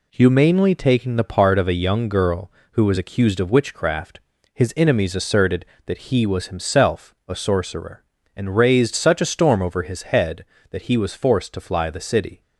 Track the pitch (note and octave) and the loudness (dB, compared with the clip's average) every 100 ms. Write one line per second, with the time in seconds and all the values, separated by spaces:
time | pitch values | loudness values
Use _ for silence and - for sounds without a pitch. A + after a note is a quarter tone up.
0 | _ - B2+ C3 D#3 F3+ G3 F3+ C3+ B2+ | _ 4 4 6 4 4 2 2 2 0
1 | B2+ A#2 A2+ - G2 F#2+ F2+ F2+ F2+ G#2 | 0 -4 -2 2 4 4 0 -2 -2 -2
2 | A2+ G2+ F2+ F2 F#2 _ _ - G#2 F#2 | -2 0 0 -2 -10 _ _ 0 0 0
3 | - - A#2 F#2+ F2+ B2+ - - E2 D#2 | -4 0 0 0 0 0 0 -6 -4 -4
4 | D#2+ - _ _ _ - A#2+ - E3 A#2+ | -8 -20 _ _ _ -4 -2 0 0 2
5 | F#2+ F2+ - G#2+ F#2 F2 - _ - F#2+ | -2 -4 -2 0 0 -2 -8 _ -10 -10
6 | - B2+ G#2+ F#2 - F#2 - C#3+ G2+ E2 | -4 -2 0 -2 -6 -12 -2 2 2 0
7 | - _ - F#2+ - G2 - E2 E2+ F#2+ | -16 _ -12 -8 -2 -2 -2 -12 -14 -20
8 | _ _ _ - G2 G2 A#2+ B2+ A#2 - | _ _ _ -12 -4 2 4 4 0 0
9 | D#3+ E3+ E3+ - E3 G#2 F2+ F2+ E2+ F#2 | 0 0 -2 0 2 2 0 -4 -8 -12
10 | - B2+ E2 E2 - _ _ - - A#2+ | -2 -2 -2 -8 -16 _ _ -12 -4 -2
11 | G2 - C3+ G#2 - - - F2 D#2+ E2 | -2 -2 0 0 -2 -16 -6 -6 -4 -8
12 | - A2+ F#2 - _ | -4 -4 -4 -18 _